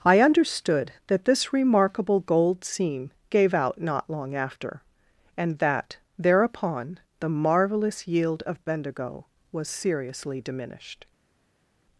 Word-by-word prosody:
I 180 Hz, +3 st, +8 dB
understood 305 Hz, +6 st, +3 dB
that 190 Hz, -2 st, 0 dB
this 255 Hz, +2 st, +3 dB
remarkable 205 Hz, -6 st, +3 dB
gold 175 Hz, +2 st, +2 dB
seam 145 Hz, -10 st, -4 dB, 0.2 s
gave 195 Hz, -3 st, +4 dB
out 175 Hz, -, 0 dB
not 160 Hz, -4 st, -3 dB
long 140 Hz, -4 st, -7 dB
after, 135 Hz, -1 st, -6 dB, 0.6 s
and 165 Hz, -3 st, -3 dB
that, 145 Hz, -3 st, 0 dB, 0.2 s
thereupon, 180 Hz, -, +1 dB, 0.2 s
the 160 Hz, -, -3 dB
marvellous 195 Hz, +8 st, +1 dB
yield 165 Hz, -2 st, 0 dB
of 180 Hz, -4 st, -8 dB
Bendigo 140 Hz, -5 st, -7 dB, 0.2 s
was 155 Hz, -2 st, -6 dB
seriously 135 Hz, -5 st, -4 dB
diminished. 130 Hz, -3 st, -11 dB
170 Hz, 115 wpm, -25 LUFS, 145-195 Hz, 0.6 s, I